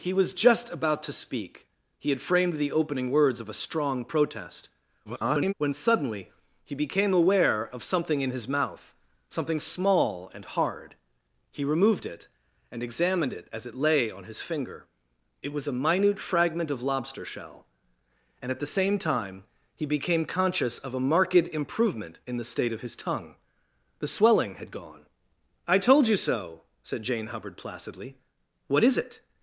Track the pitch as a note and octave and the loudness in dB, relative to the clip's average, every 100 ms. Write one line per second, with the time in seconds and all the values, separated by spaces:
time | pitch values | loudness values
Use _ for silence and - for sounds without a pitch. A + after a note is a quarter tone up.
0 | F3+ F#3 F#3 - A#3+ A3+ - D3+ D#3 D3+ | 0 2 2 6 6 6 0 -4 -2 0
1 | - C3+ - B2 F#2 - _ _ _ _ | -2 -2 -2 -6 -6 -14 _ _ _ _
2 | D3 C3+ - F3+ F3+ D3+ C#3+ D3 D3 C3+ | -4 -4 2 2 2 0 0 0 0 -2
3 | B2+ C#3+ C#3+ A#2 G#2+ G#2 - D#3+ D3 B2+ | 0 4 2 0 -6 -4 -2 -2 -2 -2
4 | A#2+ D#3+ D3 A2 F2 - - _ _ _ | -2 0 0 -2 -10 -12 -12 _ _ _
5 | G#2 A#2 A2+ C#3+ F#3+ G3 C#3+ C3+ - A3+ | -14 -4 0 0 -2 -2 -2 2 2 2
6 | C3+ G#2 F#2 _ _ _ - C#3 D3 F#3+ | 0 -6 -10 _ _ _ -12 -6 -2 0
7 | G3+ F#3 E3+ G3 D3 G#2+ A2+ B2 - F3+ | 2 4 4 4 2 0 -4 -6 -2 -2
8 | E3 C#3+ C3+ B2 A2 C#3+ A#2+ E2+ - _ | 0 -2 -2 -4 -4 -2 -2 -6 -20 _
9 | _ _ _ - D3 D#3 - - F#3+ F#3 | _ _ _ -6 -2 -2 -2 0 4 4
10 | B2 F2+ F#2 G2+ G2+ - C#3+ D#2 D#2 - | 2 -2 -12 -14 -6 -2 -2 -2 -14 -20
11 | _ _ _ _ _ - C#3 D#3 G#3+ F#3+ | _ _ _ _ _ -6 -2 4 4 2
12 | G2 E2+ - _ _ _ _ A#2+ A#2+ A#2+ | -4 -10 -14 _ _ _ _ -8 -4 0
13 | F3 F#3 C#3 F#2 - A2+ A#2 B2+ D3+ D3+ | 0 2 -2 -4 -10 -10 -8 -2 0 2
14 | A2+ G2 F#2+ A2 - D#3+ A2 D#2+ - _ | 0 -6 -8 -8 -4 -4 -4 -10 -18 _
15 | _ _ _ _ D3 D3 C#3+ B2+ D3 F#3 | _ _ _ _ -6 -4 -4 0 2 4
16 | G3+ G3 - F3 F3 D#3+ D#3 B2+ B2+ C3+ | 4 2 0 2 2 0 -2 -2 -2 -2
17 | B2+ - F#2 G2+ D#2+ D2 _ _ _ _ | -4 -8 -10 -10 -12 -16 _ _ _ _
18 | _ _ _ _ B2+ B2+ C3+ - F#3+ G3+ | _ _ _ _ -6 -2 0 2 2 0
19 | E3+ B2+ G2 G2 - _ _ _ D3 D3 | 0 0 -4 -12 -18 _ _ _ -2 -2
20 | F3 E3 D#3 F3+ F#3 - B2 - C3+ B2+ | 0 -2 0 0 0 2 0 -2 -4 -2
21 | C3 E3 F#3 F3+ D#3 D#3 D3 - A3+ A#2 | 2 2 6 4 4 -4 -4 0 0 0
22 | E2+ - - A#2+ A#2 - A#2+ A2+ A#2+ - | -10 -12 -8 -2 0 2 0 -2 -4 -4
23 | - C3 D#2+ - _ _ _ _ _ _ | -2 -4 -6 -20 _ _ _ _ _ _
24 | C#3+ - A3 G3+ G#2+ F#2+ G#2 G2+ E2 C#2+ | -2 4 6 6 2 -6 -12 -12 -12 -18
25 | _ _ _ _ _ _ - F#3+ F#3+ C#4+ | _ _ _ _ _ _ 0 2 6 6
26 | A3+ G#3 - A#2 F2 E2 _ _ - B2 | 6 4 2 0 -4 -12 _ _ -8 -4
27 | A2+ A#2 G#2+ A2 G2 F2+ A2 F2+ - F#2 | -2 -4 -4 -8 -10 -12 -10 -6 -6 -6
28 | A#2+ - _ _ _ _ _ C#3 A#3+ G#3 | -14 -14 _ _ _ _ _ 4 6 6
29 | - - _ _ | 2 -12 _ _